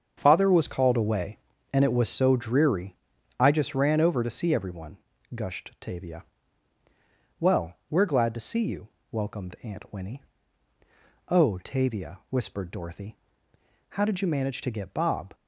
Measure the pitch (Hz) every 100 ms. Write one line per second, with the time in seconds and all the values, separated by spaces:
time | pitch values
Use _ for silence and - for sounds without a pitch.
0 | _ _ 143 170 196 175 - - 131 120
1 | 107 107 90 - _ _ _ 139 135 120
2 | 117 - 131 131 117 127 156 92 98 _
3 | _ _ _ - 131 151 139 135 143 156
4 | 170 143 117 - 170 131 95 87 78 87
5 | _ _ _ 113 98 - - _ - 90
6 | 87 82 - _ _ _ _ _ _ _
7 | _ _ _ _ 170 156 85 - _ 151
8 | 196 139 117 117 - 233 190 85 95 _
9 | _ 110 104 104 92 - 117 98 - 101
10 | 95 131 _ _ _ _ _ _ _ _
11 | _ _ - 180 135 92 - 131 131 110
12 | 78 - _ 131 - 101 90 98 85 -
13 | 101 - _ _ _ _ _ _ _ -
14 | 208 185 185 143 135 131 135 110 95 -
15 | 170 87 95 -